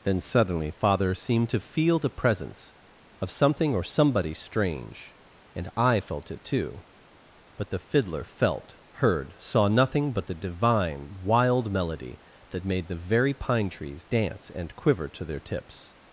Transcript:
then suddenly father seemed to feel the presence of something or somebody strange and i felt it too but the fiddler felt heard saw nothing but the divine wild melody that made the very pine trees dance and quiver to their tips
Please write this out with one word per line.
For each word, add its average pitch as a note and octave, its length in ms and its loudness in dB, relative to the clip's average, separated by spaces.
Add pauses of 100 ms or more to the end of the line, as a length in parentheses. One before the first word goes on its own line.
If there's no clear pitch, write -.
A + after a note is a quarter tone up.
then F#2+ 160 2
suddenly E2+ 520 0
father F#2+ 420 2
seemed A#2 380 0
to G#2+ 80 0
feel D#3+ 400 0
the D3 100 0
presence - 640 -2 (460)
of F#2 100 -4
something D3 460 2
or F2 80 0
somebody A2 500 2
strange D2+ 840 -4 (380)
and F2+ 240 -8
i A#2 220 4
felt D2+ 320 -6
it - 120 -12
too F#2 400 -4 (720)
but - 140 -6
the F#2+ 100 -4
fiddler F2 440 0
felt - 540 -2 (180)
heard E2 420 0
saw G#2 300 2
nothing C3 440 2
but G2+ 140 -4
the F#2 80 -8
divine F2 880 0
wild A#2+ 500 2
melody E2 480 -2 (300)
that F2+ 160 -6
made F#2 220 0
the F2 80 -4
very A2+ 380 2
pine A2+ 360 0
trees D2 360 -10
dance - 480 -2
and E2+ 260 -8
quiver F#2 320 2
to - 160 -10
their D2+ 160 -4
tips - 560 -10 (160)